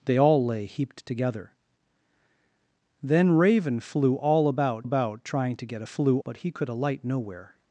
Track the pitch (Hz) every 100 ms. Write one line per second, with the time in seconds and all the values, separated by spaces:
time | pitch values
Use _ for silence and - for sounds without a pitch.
0 | - 127 147 151 120 110 101 - 135 -
1 | - 117 127 107 90 _ _ _ _ _
2 | _ _ _ _ _ _ _ _ _ _
3 | 135 160 180 160 185 226 156 117 - 151
4 | 135 131 147 156 151 135 135 113 123 135
5 | 117 107 - 143 127 120 113 113 107 -
6 | 139 131 - 113 175 - 135 117 143 135
7 | 123 131 107 90 95 _ _